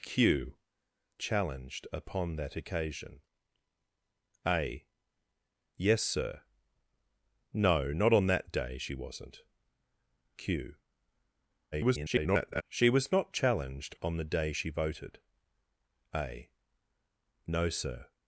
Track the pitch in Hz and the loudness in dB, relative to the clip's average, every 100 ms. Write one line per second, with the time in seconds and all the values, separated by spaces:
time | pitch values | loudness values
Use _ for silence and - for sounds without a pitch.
0 | - - 113 73 60 - _ _ _ _ | -2 4 6 6 0 -12 _ _ _ _
1 | _ _ - 104 85 65 65 - - 78 | _ _ -2 0 0 -4 -10 -12 -8 -10
2 | - 95 87 78 71 80 - 85 80 76 | -6 -4 -2 -4 -6 -8 -6 -4 -4 -6
3 | - - _ _ _ _ _ _ _ _ | -12 -16 _ _ _ _ _ _ _ _
4 | _ _ _ _ 90 87 69 64 _ _ | _ _ _ _ 0 0 0 -6 _ _
5 | _ _ _ _ _ _ _ - 92 113 | _ _ _ _ _ _ _ -2 2 2
6 | - - 58 - _ _ _ _ _ _ | 2 -2 -4 -8 _ _ _ _ _ _
7 | _ _ _ _ _ 113 101 80 67 80 | _ _ _ _ _ 2 4 4 2 2
8 | 110 110 95 92 - 76 62 64 - 67 | 6 6 6 0 0 -4 -4 -6 -6 -6
9 | 65 - 62 - _ _ _ _ _ _ | -8 -12 -16 -18 _ _ _ _ _ _
10 | _ _ _ - - 80 62 - _ _ | _ _ _ -10 -2 -2 -4 -16 _ _
11 | _ _ _ _ _ _ _ - 117 131 | _ _ _ _ _ _ _ 0 2 0
12 | 76 - 80 98 - - - - 117 131 | 0 0 4 2 2 -6 -4 4 4 4
13 | - 190 - - 131 101 67 69 - - | 2 0 0 0 2 2 -2 -6 -10 -6
14 | 85 82 80 82 78 73 80 76 80 - | -4 -2 -2 0 0 -2 -4 -2 -2 -4
15 | - - _ _ _ _ _ _ _ _ | -12 -16 _ _ _ _ _ _ _ _
16 | _ 78 67 60 - _ _ _ _ _ | _ -6 -4 -8 -14 _ _ _ _ _
17 | _ _ _ _ - 82 85 - 76 62 | _ _ _ _ -2 0 2 0 -4 -6
18 | 67 _ | -12 _